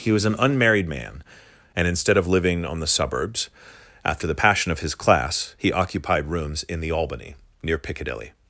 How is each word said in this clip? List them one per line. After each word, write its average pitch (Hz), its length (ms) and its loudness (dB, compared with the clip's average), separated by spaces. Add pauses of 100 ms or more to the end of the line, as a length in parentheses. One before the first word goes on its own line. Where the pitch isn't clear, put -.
He 110 100 0
was 104 140 4
an 107 140 2
unmarried 117 480 4
man, 64 340 -8 (540)
and 87 100 2
instead 87 320 4
of 92 80 4
living 87 400 2
on 80 140 -6
the 78 80 -4
suburbs, 73 640 -2 (560)
after 76 240 -2
the 78 60 0
passion 95 380 2
of 80 100 -4
his 78 120 -4
class, - 640 2
he - 160 0
occupied 85 560 -2
rooms 78 360 -4
in 85 180 -6
the 80 100 -4
Albany, 76 440 -4 (260)
near 80 160 -2
Piccadilly. 62 540 -8 (180)